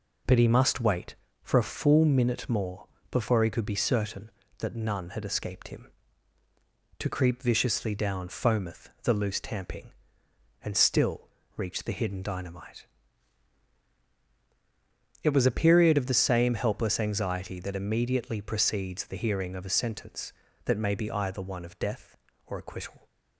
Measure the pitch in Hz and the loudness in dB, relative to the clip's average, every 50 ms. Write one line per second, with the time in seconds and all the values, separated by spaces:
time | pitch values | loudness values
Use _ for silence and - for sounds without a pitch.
0 | _ _ _ _ _ - 131 117 120 113 117 127 131 - - - 113 110 92 87 | _ _ _ _ _ 4 6 6 6 6 6 6 4 4 0 2 2 2 0 0
1 | - - - _ _ _ _ _ _ - - 123 110 - - - - 147 147 156 | -4 -12 -16 _ _ _ _ _ _ 2 2 2 2 0 -8 0 4 6 6 6
2 | 160 156 139 127 120 123 120 - - - 117 104 95 92 90 - - _ _ _ | 6 6 4 4 4 2 0 -4 -4 -2 -2 -2 -2 -4 -8 -10 -16 _ _ _
3 | _ _ - 123 110 - 127 113 110 113 107 120 104 104 101 - - - 135 113 | _ _ -4 -4 2 2 4 4 4 2 2 -2 -2 -2 -2 -2 0 0 0 0
4 | 107 107 - - 107 - _ _ _ _ _ _ - 101 107 113 110 110 104 95 | 0 -2 -6 -12 -14 -14 _ _ _ _ _ _ -6 -6 -4 -4 -2 -2 -2 -4
5 | 87 87 - 110 104 98 - - - 90 92 - - - - - 117 - _ _ | -4 -6 -8 -8 -6 -4 -6 -6 -6 -6 -10 -10 -12 -12 -12 -14 -14 -20 _ _
6 | _ _ _ _ _ _ _ _ _ _ _ _ _ _ _ _ _ _ - _ | _ _ _ _ _ _ _ _ _ _ _ _ _ _ _ _ _ _ -14 _
7 | - 131 - - 135 127 123 - - 120 113 - - 120 - - - 113 104 101 | -6 -4 0 2 2 2 2 2 0 0 2 2 2 0 -2 -2 -4 -4 -2 -2
8 | 107 101 98 95 92 87 - - - 120 110 104 95 85 - - - - _ _ | -2 -2 -2 -4 -6 -8 -10 0 2 2 2 2 -2 -6 -10 -14 -20 -20 _ _
9 | - - 110 104 104 101 95 - - - 113 98 90 - - - - - - - | 0 0 0 2 0 -2 -2 -6 -6 -6 -6 -6 -6 -6 -8 -8 -10 -16 -20 -20
10 | _ _ _ _ _ _ _ _ _ _ _ _ - 107 101 - - - - - | _ _ _ _ _ _ _ _ _ _ _ _ -8 -4 0 2 0 2 4 2
11 | 131 98 82 - - _ _ _ _ _ _ - 98 92 - - - - 98 - | 2 2 0 -6 -12 _ _ _ _ _ _ -6 -6 -6 -6 -8 -6 -6 -4 -2
12 | 117 101 98 95 92 107 92 90 90 85 85 87 - - - - - _ _ _ | -4 -4 -4 -4 -6 -4 -6 -6 -6 -8 -12 -14 -16 -18 -20 -20 -20 _ _ _
13 | _ _ _ _ _ _ _ _ _ _ _ _ _ _ _ _ _ _ _ _ | _ _ _ _ _ _ _ _ _ _ _ _ _ _ _ _ _ _ _ _
14 | _ _ _ _ _ _ _ _ _ _ _ _ _ _ _ _ _ _ _ _ | _ _ _ _ _ _ _ _ _ _ _ _ _ _ _ _ _ _ _ _
15 | _ _ _ - - 156 139 143 120 127 127 - - 165 170 175 170 165 151 139 | _ _ _ 0 0 2 4 6 4 4 2 4 4 6 6 8 6 6 6 4
16 | 127 127 127 - - - 123 117 123 123 117 107 - 113 104 - 117 107 - - | 2 2 0 0 2 2 4 4 4 2 2 2 0 0 0 0 0 -2 0 0
17 | 110 104 104 101 101 92 90 92 95 - 90 90 90 98 95 98 98 101 110 117 | 0 -2 0 0 -2 -2 -2 -4 -4 -6 -8 -6 -6 -4 -4 -2 -2 -2 0 0
18 | 120 120 127 127 - - 120 104 104 - 110 104 - - - 101 95 92 92 - | 0 0 0 -2 -2 -4 -6 -6 -4 -4 -2 -2 0 0 -2 -2 -4 -4 -6 -8
19 | - - 98 92 - 110 101 95 92 90 92 92 90 98 - - - 117 107 - | -8 -8 -6 -4 -2 -2 0 -2 -2 -4 -6 -8 -6 -4 -2 -2 -2 -2 -4 -6
20 | - - - - - - _ _ _ _ _ _ _ - 117 104 107 104 101 98 | -12 -14 -12 -12 -14 -14 _ _ _ _ _ _ _ -2 0 0 2 -2 0 -2
21 | 110 104 101 104 101 95 95 101 92 98 95 87 87 92 - _ - 101 123 - | -4 -4 -2 -2 -2 -2 -4 -6 -8 -6 -8 -8 -8 -12 -8 _ -4 -4 -4 -6
22 | - _ _ _ _ _ _ _ _ - 104 90 - - - - - - - - | -14 _ _ _ _ _ _ _ _ -10 -10 -10 -10 -10 -10 -10 -10 -10 -14 -20
23 | - _ _ _ _ _ _ | -20 _ _ _ _ _ _